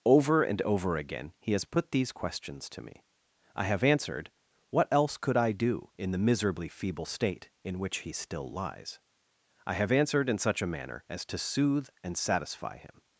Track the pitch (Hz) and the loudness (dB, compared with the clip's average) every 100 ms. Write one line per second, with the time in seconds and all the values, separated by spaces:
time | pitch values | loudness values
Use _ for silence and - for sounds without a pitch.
0 | 117 143 139 156 - 101 - 101 92 80 | 8 8 8 4 4 0 2 2 2 -2
1 | 71 67 73 _ - 101 - 165 - 135 | -4 -8 -10 _ -2 -2 0 -4 0 -2
2 | 127 - 87 - - 69 - - 57 - | -2 -4 -6 -6 -12 -12 -12 -12 -14 -16
3 | _ _ _ _ _ - - 98 131 151 | _ _ _ _ _ -6 -2 2 4 4
4 | - 67 82 _ _ _ _ 139 - 143 | 0 -8 -10 _ _ _ _ 0 4 4
5 | 147 - - 123 117 101 117 113 - - | 2 -2 2 2 2 2 0 0 -6 -6
6 | 92 92 110 113 101 87 85 - 98 85 | -2 2 2 4 2 0 -8 -4 -6 -4
7 | 78 - 107 - - _ 95 92 95 - | -8 -2 -2 -2 -14 _ -8 -4 -4 -6
8 | - - - 82 67 69 95 50 - - | -8 -10 -8 -8 -6 -6 -8 -8 -14 -16
9 | _ _ _ _ _ _ - 92 101 131 | _ _ _ _ _ _ -6 0 4 4
10 | 147 147 127 107 113 - 92 78 65 58 | 4 2 2 0 0 0 -2 -4 -6 -10
11 | - 85 - 85 - - 143 143 139 _ | -8 -10 -6 -6 -4 0 2 2 -4 _
12 | 92 85 - 92 73 - - - - - | -8 -6 0 0 0 -10 -10 -10 -18 -20
13 | _ | _